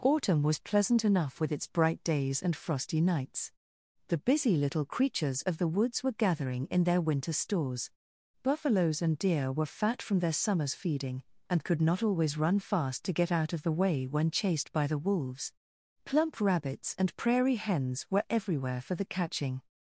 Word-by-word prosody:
Autumn 255 - +3
was 150 +1 +2
pleasant 215 +2 +2
enough 180 -10 +2
with 155 0 -1
its 150 - -3
bright 165 -1 +1
days 140 -4 0
and 175 -3 0
frosty 155 +1 -2
nights. 160 -6 0 0.6
The 170 - +1
busy 250 - +3
little 145 +2 0
creatures 145 - -1
of 180 -4 -2
the 175 - +2
woods 220 +10 0
were 250 -4 -1
gathering 135 -9 0
in 180 -1 +3
their 175 0 +3
winter 155 -2 -1
stores. 145 - -1 0.5
Buffaloes 220 - +1
and 160 -3 +1
deer 150 -8 +1
were 155 +3 0
fat 220 +8 -2
from 195 -4 +1
their 170 -2 +1
summer's 155 -5 +1
feeding, 135 -6 -4 0.3
and 175 -5 0
could 165 -2 +1
not 170 +6 +3
always 165 -9 +1
run 170 +6 +3
fast 155 -11 -2
to 185 - -2
get 175 +2 +1
out 160 -2 +1
of 160 -3 -4
the 160 -2 0
way 165 -8 +1
when 150 +4 +1
chased 170 -3 0
by 150 -2 +1
the 155 0 -1
wolves. 145 -7 -2 0.5
Plump 310 -1 +1
rabbits 170 -9 0
and 185 -3 +1
prairie 250 0 +2
hens 135 -12 -2
were 200 +2 +2
everywhere 155 - -1
for 180 +8 -4
the 200 - -3
catching. 145 -9 -3
165 Hz, 180 wpm, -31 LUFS, 145-200 Hz, 0.6 s, Autumn